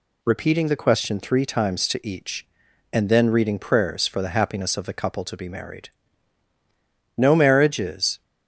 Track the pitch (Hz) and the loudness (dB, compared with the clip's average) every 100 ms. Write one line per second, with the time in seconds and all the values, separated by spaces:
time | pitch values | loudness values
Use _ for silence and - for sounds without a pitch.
0 | _ _ - 110 156 156 156 147 - 110 | _ _ -2 0 0 0 0 0 2 2
1 | - 104 - 131 135 - 104 90 - - | 0 -6 0 0 0 -2 -2 -2 -4 -4
2 | 110 92 - - _ _ _ _ _ 113 | -6 -8 -10 -12 _ _ _ _ _ -2
3 | 101 113 117 113 107 101 - 123 90 - | 4 4 4 2 0 -2 0 0 0 -4
4 | - 98 95 104 104 101 92 - 92 - | -6 -4 -2 -2 -2 -2 -6 -6 -8 -6
5 | 98 - 92 90 90 90 85 92 - _ | -6 -6 -10 -10 -10 -12 -12 -16 -20 _
6 | _ _ _ _ _ _ _ _ _ _ | _ _ _ _ _ _ _ _ _ _
7 | _ - 131 160 143 135 151 147 90 90 | _ 2 4 6 6 6 2 0 -6 -4
8 | - - _ _ | -6 -6 _ _